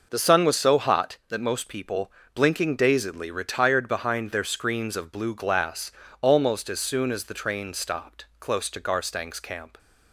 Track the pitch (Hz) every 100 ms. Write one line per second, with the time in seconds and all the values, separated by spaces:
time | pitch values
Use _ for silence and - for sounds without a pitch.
0 | _ 120 - 170 170 - 131 143 131 87
1 | - - _ 110 117 123 - 107 - 95
2 | 98 - _ - 147 160 165 127 127 139
3 | 98 82 82 87 92 - 127 135 120 113
4 | 120 117 110 104 98 - 120 117 113 101
5 | 82 101 113 107 98 92 82 - - -
6 | - - 127 147 131 107 - 95 - 131
7 | 127 110 - - 110 101 98 87 - 85
8 | - - - _ - 104 - 101 - 92
9 | - 87 82 - - 87 82 - _ _
10 | _